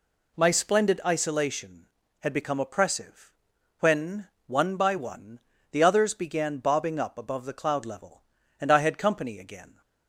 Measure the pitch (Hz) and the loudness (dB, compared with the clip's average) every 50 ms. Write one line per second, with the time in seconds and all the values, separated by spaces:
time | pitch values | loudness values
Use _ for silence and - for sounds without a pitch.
0 | _ _ _ _ _ _ _ - 165 175 175 - - - 202 214 214 196 185 185 | _ _ _ _ _ _ _ 2 2 2 2 0 0 2 2 2 4 4 0 0
1 | - 180 170 156 - 165 151 151 147 139 - - - 95 90 87 85 _ _ _ | 0 -2 -2 -2 -2 -2 -2 -2 -2 -2 -4 -8 -12 -14 -20 -20 -20 _ _ _
2 | _ _ _ _ - 151 135 147 - - 139 139 135 - - - 196 175 - - | _ _ _ _ -6 -4 -4 -4 -4 -4 -4 -4 -4 -4 0 0 0 0 0 -8
3 | - - _ - - _ _ _ _ _ _ _ _ _ _ _ - 165 156 147 | -10 -16 _ -20 -20 _ _ _ _ _ _ _ _ _ _ _ 2 4 4 2
4 | 156 170 196 208 190 _ _ _ _ - 120 135 160 185 190 185 196 196 196 175 | -2 -6 -10 -10 -12 _ _ _ _ -2 0 0 0 0 0 0 0 0 0 -2
5 | 127 107 90 92 98 104 117 120 _ _ _ _ _ _ - 147 156 180 190 214 | -6 -10 -12 -14 -18 -20 -20 -20 _ _ _ _ _ _ 2 6 6 6 6 6
6 | 214 208 - - 180 151 156 156 151 151 147 135 - 139 143 156 160 165 160 151 | 2 2 -2 -6 -8 -6 -4 -4 -2 -2 -4 -2 0 2 2 2 0 -2 -4 -4
7 | 120 101 _ - 110 110 131 131 123 135 131 - - 156 147 143 117 113 104 98 | -6 -6 _ -12 -8 -8 -8 -8 -8 -10 -12 -6 -2 -2 -2 -2 -4 -8 -12 -12
8 | - 90 - _ _ _ _ _ _ _ _ _ 147 139 151 147 147 156 143 - | -16 -20 -20 _ _ _ _ _ _ _ _ _ 4 4 4 6 6 2 -2 0
9 | - 208 208 - 151 123 107 92 95 - 101 92 87 - _ _ _ _ _ _ | -2 -2 0 -2 -8 -10 -10 -12 -16 -18 -18 -18 -20 -20 _ _ _ _ _ _
10 | _ | _